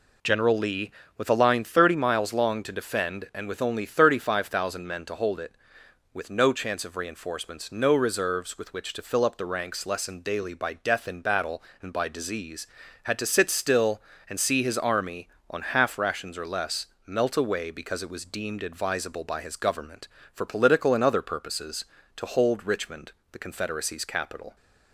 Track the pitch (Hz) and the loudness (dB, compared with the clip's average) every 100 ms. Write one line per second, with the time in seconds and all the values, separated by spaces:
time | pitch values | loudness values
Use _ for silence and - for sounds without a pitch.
0 | _ _ - 107 117 110 107 95 104 - | _ _ 2 4 6 4 2 -2 -6 -12
1 | - - 110 113 120 120 113 170 170 170 | -20 -8 2 6 6 6 2 4 6 4
2 | 123 113 104 117 117 110 104 101 - 113 | 2 2 2 0 0 0 -6 -8 -4 -2
3 | 87 95 95 101 104 92 123 113 101 - | -2 -4 -10 -10 -8 -2 -2 -2 -4 6
4 | 156 131 - 104 98 95 92 90 87 87 | 6 6 0 0 0 -2 -2 -6 -8 -8
5 | 82 82 110 87 82 _ _ - - _ | -8 -2 -2 -2 -10 _ _ -20 -20 _
6 | _ 92 - 101 131 127 113 98 90 90 | _ -12 -6 2 4 4 -4 -6 -6 -8
7 | 87 80 90 82 - 80 - 104 135 147 | -8 -8 -8 -8 -10 -12 -10 0 4 4
8 | 123 98 90 90 87 - 90 92 - 82 | 2 0 0 -2 -4 -12 -10 -10 -8 -10
9 | - 123 120 - 90 92 90 - 95 98 | -2 2 2 0 -4 -4 -4 -8 -4 -4
10 | - 92 87 104 92 85 85 82 113 117 | -4 -6 -4 -2 -4 -4 -6 -4 0 0
11 | - 90 104 101 82 82 - - 92 87 | 0 -4 0 0 0 -6 -12 -16 -6 -4
12 | 82 82 85 107 82 78 - - - - | -4 -6 -6 -6 -8 -12 -14 -18 -20 -12
13 | - 113 117 - 185 - - 123 113 107 | -4 -2 2 4 4 2 4 4 4 0
14 | - - - 101 - 131 123 113 117 107 | -10 -20 -12 -4 2 2 2 2 2 2
15 | 92 87 90 _ _ 87 - 131 123 - | 0 -8 -14 _ _ -8 0 4 4 2
16 | 101 - 95 87 85 92 78 - - _ | -2 -2 -8 -10 -6 -4 -4 -6 -8 _
17 | - 101 127 - 120 92 82 80 - 90 | -6 0 2 2 0 0 -2 -10 -8 -8
18 | 90 90 90 104 107 104 95 82 95 95 | -6 -10 -10 -8 -6 -6 -8 -4 -2 -2
19 | 87 82 82 80 80 - 104 80 76 90 | -4 -8 -6 -8 -8 0 0 0 -10 -16
20 | - - - - 101 107 123 156 139 120 | -20 -20 -20 -8 -6 4 6 6 6 6
21 | 127 107 - 78 78 - 78 78 - - | 4 2 -2 -8 -6 -8 -8 -10 -10 -18
22 | _ - - 131 120 113 95 101 - 78 | _ -12 -2 2 2 2 -2 -4 -4 -12
23 | - _ _ - 92 - 90 78 - 78 | -16 _ _ -12 -12 -4 -4 -2 -6 -6
24 | - 87 76 - - _ _ _ _ | -4 -4 -6 -10 -14 _ _ _ _